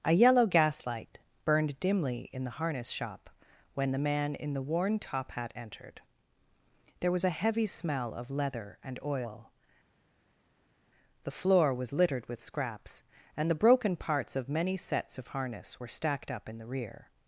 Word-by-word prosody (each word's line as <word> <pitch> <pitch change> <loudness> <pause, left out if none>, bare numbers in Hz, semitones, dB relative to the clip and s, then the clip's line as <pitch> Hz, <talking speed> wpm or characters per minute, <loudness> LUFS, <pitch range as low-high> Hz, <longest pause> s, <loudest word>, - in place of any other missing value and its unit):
A 165 - +3
yellow 245 +5 +8
gaslight 155 - +1 0.3
burned 150 -2 +2
dimly 155 -11 -1
in 130 -1 -5
the 125 -2 -7
harness 155 -7 -3
shop - - -5 0.5
when 135 -1 0
the 135 - -1
man 145 0 0
in 145 -1 -5
the 135 - -2
worn 175 +10 0
top 135 -10 -5
hat 120 -1 -6
entered. 115 -3 -12 1.0
There 180 - +2
was 180 +1 +2
a 185 - +4
heavy 220 +6 0
smell 140 - +3
of 120 +2 -9
leather 135 -7 -4
and 130 -1 -8
oil; 125 -7 -5 1.7
the - - -7
floor 180 -7 +5
was 125 0 -5
littered 140 -7 +1
with 120 - -7
scraps, - - -2 0.3
and 155 +2 0
the 160 - 0
broken 225 -6 +6
parts 145 -3 -1
of 130 - -4
many 170 +6 -1
sets 175 - +1
of 130 - -10
harness 130 -2 -6
were 125 - -9
stacked 145 +2 0
up 115 - -7
in 110 +1 -10
the 110 - -13
rear. 125 -4 -7
145 Hz, 165 wpm, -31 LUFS, 125-170 Hz, 1.7 s, yellow